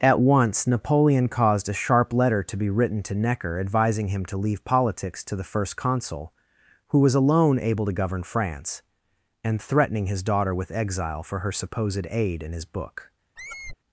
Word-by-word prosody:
At 130 0 +6
once 125 -5 +4
Napoleon 130 +2 +3
caused 105 -4 +2
a - - -2
sharp 120 +4 +2
letter 120 -3 +3
to 100 +1 -8
be 105 0 -1
written 110 -1 0
to 100 - -6
Necker 105 -5 -2
advising 110 +2 +1
him 95 -1 -4
to 100 +1 -7
leave 105 0 -3
politics 110 -8 0
to - - -6
the 95 - -6
First 100 0 -4
Consul, 120 - -4 0.5
"who - - +2
was 140 -2 +6
alone 140 0 +5
able 110 -1 -1
to 100 - -2
govern 95 -1 -3
France," 90 -7 -4 0.6
and 110 -2 -2
threatening 110 -6 +1
his 95 -1 -4
daughter 100 -3 0
with 95 +1 -6
exile 95 -8 -4
for 95 +3 -7
her 100 0 -3
supposed 100 -1 -4
aid 100 -7 -2
in 75 +1 -9
his 85 -1 -8
book. 390 - -11
105 Hz, 175 wpm, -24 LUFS, 95-120 Hz, 0.6 s, At